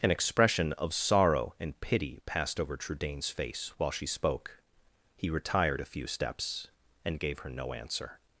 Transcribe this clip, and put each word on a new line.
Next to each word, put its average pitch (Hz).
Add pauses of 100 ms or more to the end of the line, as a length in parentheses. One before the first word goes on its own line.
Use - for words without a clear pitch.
An 104
expression 87
of 85
sorrow 85
and 78
pity -
passed -
over 73
Trudaine's 73
face -
while 73
she -
spoke. - (580)
He 90
retired 78
a 69
few 64
steps, - (380)
and 80
gave 73
her -
no 64
answer. - (180)